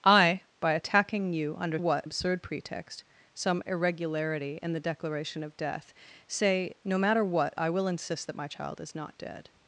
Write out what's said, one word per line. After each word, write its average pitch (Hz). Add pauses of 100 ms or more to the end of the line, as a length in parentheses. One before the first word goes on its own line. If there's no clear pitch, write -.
"I, 190 (180)
by 160
attacking 196
you 151
under 160
what 160
absurd 180
pretext, - (300)
some 180
irregularity 156
in 170
the 160
declaration 156
of 151
death; 151 (340)
say 185
no 190
matter 214
what 170
I 165
will 190
insist 175
that -
my 147
child 143
is -
not 156
dead. - (180)